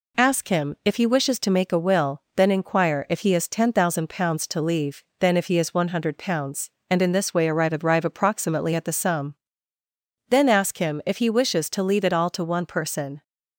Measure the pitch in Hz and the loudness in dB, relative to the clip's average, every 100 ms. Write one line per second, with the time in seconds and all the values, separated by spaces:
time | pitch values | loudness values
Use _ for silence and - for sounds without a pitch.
0 | _ - 254 269 - 175 143 - 208 220 | _ 0 2 0 -2 -2 -2 -2 -2 0
1 | 233 262 269 247 - 185 185 175 180 185 | 2 2 2 -2 2 2 2 0 2 2
2 | 143 143 _ - 190 190 - 196 175 143 | 2 -4 _ 2 2 2 0 0 2 0
3 | - 170 202 175 - - 233 220 175 170 | -2 -2 2 0 -2 -2 0 2 0 0
4 | 160 - 175 156 - 175 156 165 143 - | -6 -2 -2 -2 -4 -2 0 0 -2 -6
5 | _ _ 180 175 170 170 160 180 175 175 | _ _ 2 2 2 0 0 -2 -2 -2
6 | 160 147 - 165 139 - - _ _ 180 | -4 -6 -4 -4 -4 -8 -12 _ _ 0
7 | 180 185 - 175 160 160 160 156 165 165 | 2 2 0 0 0 0 0 0 0 0
8 | 160 - 196 220 - 156 165 165 - 160 | 0 -2 -2 0 -4 -2 -2 -2 -4 -2
9 | 190 160 143 - _ _ _ _ _ _ | -2 -2 -6 -10 _ _ _ _ _ _
10 | _ _ _ 254 285 202 190 - 165 151 | _ _ _ 2 4 2 0 -4 -4 -2
11 | - 196 233 220 262 170 151 - 190 202 | -4 0 0 2 0 -2 -2 -4 0 2
12 | 190 170 175 - 165 175 175 175 160 - | 2 0 -2 -4 -4 -4 -2 -6 -4 -6
13 | 139 143 _ _ _ | -8 -10 _ _ _